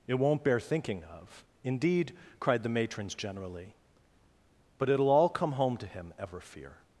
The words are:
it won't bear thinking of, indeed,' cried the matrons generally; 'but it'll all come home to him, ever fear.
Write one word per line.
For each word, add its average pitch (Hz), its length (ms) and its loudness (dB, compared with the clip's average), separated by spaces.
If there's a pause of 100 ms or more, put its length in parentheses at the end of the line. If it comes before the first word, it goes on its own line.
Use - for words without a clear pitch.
it 127 80 0
won't 143 280 2
bear 123 160 4
thinking 110 440 -4
of, 82 420 -18 (180)
indeed,' 135 520 0 (240)
cried 120 240 2
the 117 60 -2
matrons 113 460 -4
generally; 95 600 -10 (1000)
'but 131 120 2
it'll 139 200 4
all 151 200 8
come 165 240 0
home 131 240 0
to 104 100 -10
him, 85 300 -12
ever 90 220 -10
fear. 69 420 -16 (200)